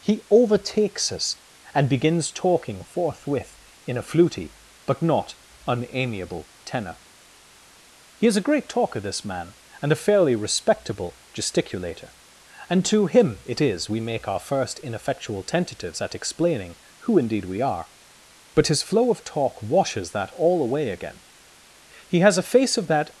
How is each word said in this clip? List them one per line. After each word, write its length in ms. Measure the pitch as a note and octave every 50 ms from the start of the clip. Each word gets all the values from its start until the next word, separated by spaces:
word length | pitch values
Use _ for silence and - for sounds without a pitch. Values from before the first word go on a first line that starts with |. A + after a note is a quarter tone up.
He 240 | - - A3 - - -
overtakes 800 | G3+ A#3 B3 G#3 G#3+ G3 - - - G#3+ G#3+ F#3+ - - - -
us 260 | F#2+ F2 - - - - - - - - - - -
and 120 | C#3+ C#3+
begins 440 | B2 C#3 B2+ C#3 D#3 E3+ E3+ D#3 -
talking 520 | - - - F#3 F3 - - - G#2 F#2 F2
forthwith 720 | - - F3 F3 D#3 - - - C#3+ C#3+ C3 C#3 - - - - - - - -
in 120 | - B2+
a 40 | A#2+
fluty, 560 | - - - D#3 F3 D#3 - - E2 D2 - - - - - - -
but 160 | - C3 - E3
not 320 | E3 C#3 G#2+ - - - - - - - - -
unamiable, 840 | - B2 A#2+ B2 - - C3 C3 B2 A2+ F#2+ F2+ E2 F2+ E2 D2+ - - - -
tenor. 320 | - - B2+ G#2 F2 D#2 - - - - - - - - - - - - - - - - - - - - - - - -
He 80 | - G#3
is 100 | A#3+ G3
a 120 | G#3 F#3
great 200 | C#4+ D4+ C#4 -
talker, 320 | - - B3 A#3 - - A2+
this 240 | G2+ G2+ F#2+ - -
man, 300 | G#2 F#2 F2+ E2+ F2 - - - - - -
and 100 | - D3
a 100 | D3+ D3
fairly 340 | - - G#3 G3+ F3+ C#3 A#2+
respectable 840 | G#2+ G#2+ G2+ - - - - G3 - - - G#2+ - F#2 F2 - - - - -
gesticulator, 800 | - - - - F3+ E3 - - F#2+ F2+ E2+ D#2+ - - - - - - - - - - - - - - -
and 140 | F3 F#3+ F3+
to 200 | - G#3+ G#3+ G3+
him 360 | E3 - B3 A3 C#3 G2+ - -
it 160 | - A#2+ -
is 300 | D3+ C3 F#2+ E2 - -
we 80 | G#2+ A2+
make 280 | A2+ A#2 A2+ A2+ -
our 120 | G#2+ F#2+ G2+
first 400 | - - C#3+ C3+ B2+ A2+ - -
ineffectual 640 | - C3 A2+ G#2+ - - C3 - - - G#2+ F#2+ F#2+
tentatives 580 | - - E3+ F3+ - - - - F2 E2 -
at 140 | G2+ F2+ -
explaining 640 | F#2 - - - - D#3+ F3 D#3 A2 F#2 E2+ E2+ - - - - -
who 180 | - - A3+ E3+
indeed 260 | B2 A2 A2 G#2 F2+
we 160 | F#2 F#2 G#2
are; 280 | C3 C#3 G2+ E2+ E2 - - - - - - - - - - - - - -
but 140 | D#3+ D3+ -
his 120 | D#3 -
flow 300 | - - F#3+ A3 B3 B3
of 120 | F3 - -
talk 380 | - - D#3 C#3 A#2+ - -
washes 520 | G#2+ G#2+ - F#3+ - - - G#2 F2+ - -
that 180 | G#2 F#2+ - -
all 300 | - D#3 E3+ F#3 F3 C#3
away 260 | A2+ C3 D3+ D3+ A2
again. 300 | F#2 - F#2+ D2+ C#2 - - - - - - - - - - - - - - - - - -
He 140 | - - F3
has 180 | F3+ G#3 F3+ F#3
a 40 | F3
face 320 | - - B3+ C4+ A#3+ -
of 120 | A#3 F#3
that 220 | - D#3+ D3 D#3 - - -